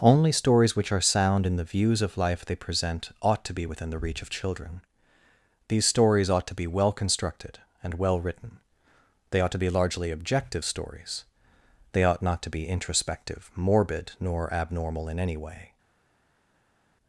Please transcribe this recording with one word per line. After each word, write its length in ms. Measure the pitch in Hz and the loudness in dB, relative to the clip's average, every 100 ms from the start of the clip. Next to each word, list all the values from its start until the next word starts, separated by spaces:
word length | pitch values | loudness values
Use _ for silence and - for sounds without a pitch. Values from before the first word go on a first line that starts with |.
Only 280 | 117 143 160 | 8 8 6
stories 440 | 143 139 120 117 | 2 6 6 6
which 160 | - - | 2 0
are 100 | 98 | 0
sound 440 | - 104 95 98 | 2 4 4 4
in 120 | 95 90 | 2 0
the 140 | 85 | -2
views 300 | 98 110 110 | 0 2 2
of 160 | 101 - | -2 0
life 260 | 87 87 | -2 -2
they 120 | - | -6
present 560 | 90 - 85 85 82 - _ | -8 -4 -4 -4 -6 -10 _
ought 240 | 101 107 | 0 0
to 80 | - | -4
be 140 | 90 85 | -8 -6
within 240 | 80 80 | -8 -6
the 80 | 80 | -4
reach 240 | 85 78 | -4 -6
of 80 | - | -10
children; 500 | - 95 90 - 90 _ _ _ _ _ _ _ _ _ | -6 -6 -6 -10 -14 _ _ _ _ _ _ _ _ _
these 160 | 110 | 0
stories 460 | - 127 113 104 95 | 2 4 6 6 4
ought 180 | 90 - | 2 0
to 60 | |
be 140 | 90 85 | -6 -4
well 260 | 92 101 | 2 0
constructed 640 | - 95 - 87 - - - _ _ | 0 -4 -2 -4 -8 -18 -18 _ _
and 120 | 90 85 | -8 -2
well 220 | 95 90 | 0 0
written; 420 | 87 - 110 - _ _ _ _ _ _ _ | -2 -8 -16 -18 _ _ _ _ _ _ _
they 100 | 95 | 0
ought 100 | 90 | 2
to 60 | 95 | 0
be 100 | 92 | 0
largely 420 | 92 90 87 85 | 2 0 -2 -6
objective 560 | 80 82 135 - 82 | -6 -2 -2 -2 -6
stories; 640 | - - 82 73 - - - _ _ _ _ _ _ | -6 -6 -10 -12 -12 -12 -14 _ _ _ _ _ _
they 100 | 95 | 2
ought 180 | 90 85 | 2 2
not 220 | 92 87 | 0 -2
to 60 | - | -4
be 180 | 80 78 | -8 -4
introspective, 840 | 90 - 80 - 80 - - - - | -4 -2 -4 -4 -8 -10 -14 -12 -4
morbid 560 | 92 107 92 80 - - | 2 2 2 -4 -8 -6
nor 320 | 92 85 85 | -4 -2 -2
abnormal 560 | 85 82 87 80 80 80 | -4 -4 -4 -4 -6 -6
in 100 | 82 | -4
any 200 | 90 78 | -4 -4
way. 340 | 76 82 87 _ _ _ _ _ _ _ _ _ _ _ _ _ | -10 -14 -20 _ _ _ _ _ _ _ _ _ _ _ _ _